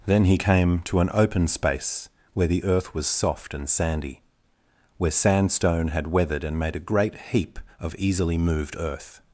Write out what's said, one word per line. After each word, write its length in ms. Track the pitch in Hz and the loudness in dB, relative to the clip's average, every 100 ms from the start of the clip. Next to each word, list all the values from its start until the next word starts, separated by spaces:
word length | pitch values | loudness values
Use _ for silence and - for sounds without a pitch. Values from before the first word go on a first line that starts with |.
Then 200 | - 104 | 2 4
he 120 | 92 95 | 6 4
came 440 | - 92 90 87 - | 4 4 4 2 0
to 140 | 92 | 0
an 100 | 87 | 2
open 340 | 104 107 98 82 | 2 2 2 0
space 600 | - 80 65 - - - _ _ | 0 -2 -2 -8 -12 -14 _ _
where 140 | 95 85 | -2 0
the 160 | 87 | 0
earth 300 | 98 92 - | 2 0 0
was 120 | 80 73 | -6 -4
soft 480 | - 95 76 - | -2 -2 -2 -8
and 140 | 73 71 | -10 -6
sandy, 540 | - 82 78 71 65 _ _ _ _ _ _ _ _ | -2 -2 -2 -6 -12 _ _ _ _ _ _ _ _
where 140 | 85 | -2
sandstone 800 | - 107 98 98 - 90 85 80 | 2 2 4 2 2 0 0 0
had 180 | 80 78 | -2 0
weathered 360 | 90 82 73 | 0 0 -2
and 140 | 76 80 | -4 -4
made 180 | 80 76 | -4 -6
a 40 | |
great 360 | - 104 107 - - | -2 0 0 -4 -4
heap 280 | 120 78 - - - | -4 -2 -12 -18 -10
of 160 | 82 - | -10 -2
easily 400 | 98 90 85 82 | -2 0 0 2
moved 380 | 85 78 73 - | 0 0 -4 -6
earth. 440 | 82 69 - - _ | -8 -8 -14 -20 _